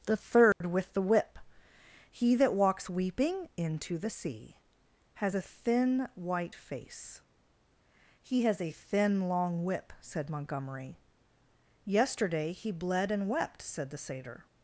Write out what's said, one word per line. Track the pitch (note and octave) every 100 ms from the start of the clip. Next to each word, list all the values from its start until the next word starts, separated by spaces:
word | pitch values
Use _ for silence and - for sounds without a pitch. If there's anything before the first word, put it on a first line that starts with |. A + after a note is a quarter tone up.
| -
"The | G#3+
Third | - A#3+ A#3 G3
with | F3 F3+ F3+
the | G3
Whip, | F#3+ A3 - - - - - - - - -
he | - A#3+
that | A#3+ C4+
walks | G3 G3 F#3 -
weeping | F3+ F#3 - D4 F#4+ F4 -
into | E3 D#3 - E3
the | G#3+
sea, | - E3 A2 A#2+ - _ _ _ _ _ -
has | G3+
a | F#3+
thin | - - A#3+ A#3+ B3+ B3+ -
white | - F3 F3 F3
face." | - - C3 - - - - _ _ _ _ _ _ _ _ _ _
"He | - B3+
has | A#3 -
a | E3
thin | - - G3+ G#3 G3 F3+
long | F3+ F3 E3+
whip," | F3 F#3 - -
said | - F3 D3
Montgomery. | D3+ C#3+ C#3 C3+ C3 C3 E3 _ _ _ _ _ _ _ _
"Yesterday | - G3+ C4+ - F#3 E3 D#3
he | F3+ A3
bled | E3+ F3+ F#3 G3
and | G#3 G3
wept," | D4 - -
said | - - C3+
the | C#3+
Satyr. | - C3 B2+ A#2 - _